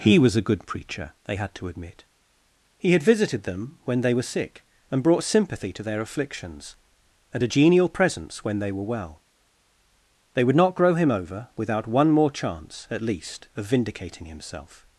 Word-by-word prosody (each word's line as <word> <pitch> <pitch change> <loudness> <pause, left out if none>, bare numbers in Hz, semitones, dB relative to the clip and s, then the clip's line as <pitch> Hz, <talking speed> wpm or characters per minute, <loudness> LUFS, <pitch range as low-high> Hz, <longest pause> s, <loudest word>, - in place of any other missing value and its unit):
He 105 -2 +7
was 125 -3 +6
a 115 - 0
good - - 0
preacher - - -10
they 100 - -4
had 100 -1 -6
to 95 - -10
admit. 85 -1 -14 0.7
He 175 - +2
had 180 - +4
visited 215 - +3
them 105 - -9
when 125 -1 -1
they 125 0 +2
were 125 -1 -2
sick, - - -6 0.3
and 135 -1 -1
brought 165 0 +4
sympathy 180 - 0
to 105 - -11
their 110 0 -4
afflictions, 110 - -8 0.6
and 125 - -2
a 125 - +2
genial 165 +9 +6
presence 180 -2 -2
when 105 -2 -3
they 100 -1 -4
were 100 +1 -6
well. 100 -8 -7 1.1
They 125 - +2
would 130 +4 +4
not 185 +1 +5
grow 180 0 +4
him 165 -4 +3
over, 100 +1 -6
without 110 0 -3
one 140 +7 +4
more 155 -1 +5
chance, 85 - -9
at - - -5
least, 115 -7 -7
of 105 - -8
vindicating 105 -9 -3
himself. 80 -2 -15
120 Hz, 185 wpm, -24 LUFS, 100-150 Hz, 1.1 s, He